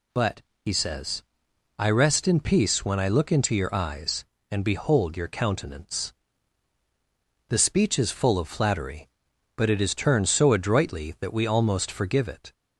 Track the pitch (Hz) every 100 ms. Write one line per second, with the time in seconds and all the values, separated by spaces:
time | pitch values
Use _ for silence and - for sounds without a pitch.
0 | _ 123 110 - _ _ - 95 87 71
1 | 71 - _ _ _ _ _ - 107 107
2 | 151 - 185 170 - 190 98 - 101 98
3 | 95 117 160 156 - 104 92 98 82 73
4 | 76 - - _ _ 101 98 98 - 147
5 | 87 85 85 - 113 95 - 71 - -
6 | - _ _ _ _ _ _ _ _ _
7 | _ _ _ _ _ 120 - 190 214 -
8 | 110 - 131 92 85 - 107 90 67 76
9 | - _ _ _ _ - 110 104 98 -
10 | 147 123 95 - 147 104 92 120 - 82
11 | 78 - 95 110 113 110 113 95 - -
12 | 98 139 110 65 - _ _